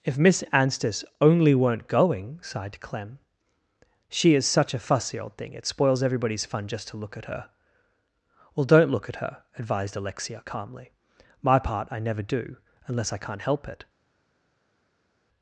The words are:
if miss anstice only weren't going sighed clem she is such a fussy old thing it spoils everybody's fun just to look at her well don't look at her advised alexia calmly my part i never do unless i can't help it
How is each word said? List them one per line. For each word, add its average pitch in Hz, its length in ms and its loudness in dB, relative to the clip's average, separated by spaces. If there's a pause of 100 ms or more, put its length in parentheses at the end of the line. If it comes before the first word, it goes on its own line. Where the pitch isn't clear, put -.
if 131 140 -2
miss 175 340 4
anstice 135 520 0 (180)
only 156 320 8
weren't 123 340 2
going 127 540 0
sighed - 380 -10
clem 110 400 -12 (880)
she 170 240 4
is 135 140 2
such - 260 2
a 127 60 -6
fussy - 400 -2
old 107 180 -12
thing 117 160 -12
it 117 140 -14
spoils 131 360 0
everybody's 120 440 -2
fun 104 220 -8
just 107 200 -10
to - 80 -14
look 104 220 -12
at 110 80 -14
her - 240 -10 (1040)
well 147 80 0
don't 156 280 8
look - 180 -4
at - 60 -10
her - 260 -8 (140)
advised 107 420 -4
alexia 98 480 -10
calmly 123 460 -12 (500)
my 131 160 6
part 110 320 -2
i 113 100 -6
never 110 220 -4
do 120 340 -6 (300)
unless 120 260 -4
i 113 60 -8
can't 104 240 -10
help 143 260 -2
it - 160 -14 (1600)